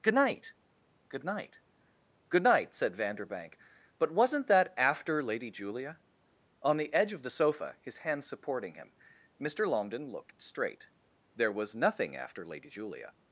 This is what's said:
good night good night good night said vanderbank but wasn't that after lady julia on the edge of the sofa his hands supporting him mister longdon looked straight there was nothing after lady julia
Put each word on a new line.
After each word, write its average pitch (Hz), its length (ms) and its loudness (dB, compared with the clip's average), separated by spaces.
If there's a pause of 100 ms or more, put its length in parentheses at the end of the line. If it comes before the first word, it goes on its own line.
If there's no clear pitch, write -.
good 220 120 4
night - 400 2 (540)
good 131 140 -8
night 190 360 -8 (720)
good 175 120 4
night 180 320 4
said 104 220 0
vanderbank 101 640 -6 (400)
but 156 140 0
wasn't 247 340 4
that 185 300 6
after 147 480 2
lady 113 260 -4
julia 113 540 -8 (580)
on 151 140 4
the 151 180 -2
edge 208 180 4
of 143 120 -10
the 127 100 -6
sofa 151 480 2
his - 160 -12
hands 147 260 -4
supporting 113 520 -6
him - 180 -18 (460)
mister 151 260 -2
longdon 120 420 -2
looked - 320 -14
straight - 500 -4 (440)
there 113 160 2
was 104 240 -4
nothing 117 400 0
after 69 320 -12
lady 76 220 -12
julia 92 460 -12 (180)